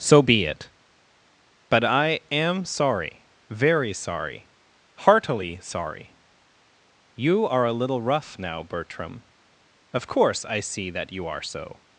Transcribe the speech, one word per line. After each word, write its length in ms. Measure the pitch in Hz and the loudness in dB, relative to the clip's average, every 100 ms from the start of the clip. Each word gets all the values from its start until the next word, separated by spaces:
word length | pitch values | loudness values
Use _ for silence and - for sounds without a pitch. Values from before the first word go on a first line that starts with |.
"So 200 | - 147 | 8 8
be 240 | 127 113 80 | 8 4 2
it. 240 | 76 - _ _ _ _ _ _ _ _ _ _ | -6 -12 _ _ _ _ _ _ _ _ _ _
But 160 | 117 | 2
I 380 | 117 131 156 160 _ | 4 2 2 -2 _
am 320 | 143 160 185 | -2 0 -2
sorry, 600 | 175 - 143 104 80 - _ _ _ | -6 -2 0 0 -4 -12 _ _ _
very 420 | 107 143 165 120 | 0 2 2 -2
sorry; 560 | 95 - 82 78 55 - _ _ _ _ - | -6 -6 -6 -6 -10 -20 _ _ _ _ 2
heartily 600 | - 220 - 117 87 87 | 4 4 2 -4 -4 -10
sorry. 540 | - 90 80 - - _ _ _ _ _ _ _ _ _ _ - | -8 -6 -6 -10 -18 _ _ _ _ _ _ _ _ _ _ -4
You 300 | 139 196 214 | 0 2 2
are 200 | 127 120 | 2 2
a 80 | |
little 280 | 117 127 131 | 0 -2 -2
rough 380 | 117 151 - - | 0 -2 -4 -10
now, 240 | 92 82 | -8 -8
Bertram. 600 | 82 87 82 - 85 92 - _ _ _ _ _ _ | -6 -8 -8 -10 -12 -12 -20 _ _ _ _ _ _
Of 160 | 123 - | -6 -2
course 380 | 277 165 98 - | 2 2 2 -4
I 160 | 107 | -6
see 280 | - - 92 | -4 -8 -6
that 220 | 87 82 | -6 -8
you 160 | 92 82 | -8 -6
are 140 | 73 | -8
so. 380 | - - - - _ | -8 -12 -12 -16 _